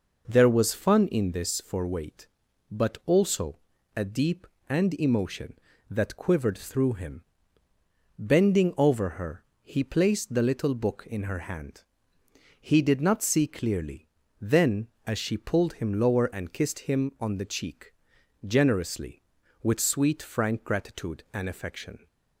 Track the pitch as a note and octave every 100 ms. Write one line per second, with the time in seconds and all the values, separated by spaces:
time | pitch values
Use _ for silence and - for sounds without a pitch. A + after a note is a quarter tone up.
0 | _ _ - A#2+ B2 A#2 A2 - - G#3+
1 | G3+ A2+ F#2+ F2 E2+ - - F#2+ F2+ F2+
2 | D#2 _ - _ _ _ _ G#2+ A2+ -
3 | - F#3 G3+ - D#2 - _ _ _ -
4 | G2+ A2+ D#3 F3 - _ _ C#3+ F#3+ D#3
5 | D3 A#2 F#2 - - - _ _ _ G2+
6 | G2+ - - F3 B2 F#2+ - C3 C3 G2
7 | E2+ D#2+ _ _ _ _ _ _ _ _
8 | _ - G#2+ D3+ G3+ F#3+ F3+ F3 C#3+ A#2+
9 | G2 - E2+ - _ _ _ C#3 C3+ E3
10 | F#3+ G#3 - A#2+ A#2+ C3+ D3 B2 A2 -
11 | - A2 G2 F#2 F2 E2+ C#2+ - _ _
12 | _ _ _ _ _ _ - D#3 C#3 C3+
13 | E3 A3 - D#3 D3+ - A#2 F#2+ D2+ C#2
14 | _ _ _ _ G2+ D3+ D#3 G2+ A2+ _
15 | - G#2+ - G#2+ - E3 F3 - A2 G2+
16 | B2 B2 A#2+ G2+ F2 - D3 - - C3+
17 | C3+ _ A2 G2 G2 - F#2 - - _
18 | _ _ _ _ G2+ B2 C#3+ G2+ E2 -
19 | C2 - _ _ _ _ A2 A2 - C#3+
20 | C#3+ D3+ - - A2 A2+ - G#2 - -
21 | F2+ D#2+ _ G#2 F#2 - F2 - - -
22 | _ _ _ _